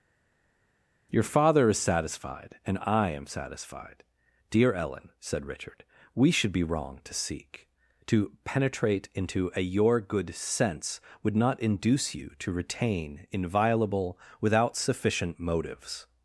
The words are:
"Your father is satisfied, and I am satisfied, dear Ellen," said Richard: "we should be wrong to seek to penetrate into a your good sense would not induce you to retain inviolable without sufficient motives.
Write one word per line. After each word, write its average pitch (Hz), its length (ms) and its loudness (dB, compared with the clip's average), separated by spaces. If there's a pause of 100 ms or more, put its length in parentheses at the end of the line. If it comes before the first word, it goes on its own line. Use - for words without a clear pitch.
(1080)
"Your 113 140 4
father 147 440 6
is 104 100 4
satisfied, 80 840 -4
and 95 180 -2
I 104 280 2
am 71 160 -6
satisfied, - 760 -12 (480)
dear 117 220 4
Ellen," 78 440 -6
said - 260 -6
Richard: - 400 -14 (300)
"we 135 160 4
should 110 220 0
be 90 100 0
wrong 73 400 -4
to - 120 -14
seek - 540 -10 (400)
to 104 360 0
penetrate 117 720 0
into 92 420 -2
a 92 60 0
your 104 400 4
good 95 340 -4
sense - 640 -4 (240)
would 104 140 0
not 123 240 0
induce 110 520 0
you 65 260 -12
to 98 120 -4
retain 87 800 -4
inviolable 98 880 0 (220)
without 110 340 2
sufficient - 640 -2
motives. - 720 -6 (160)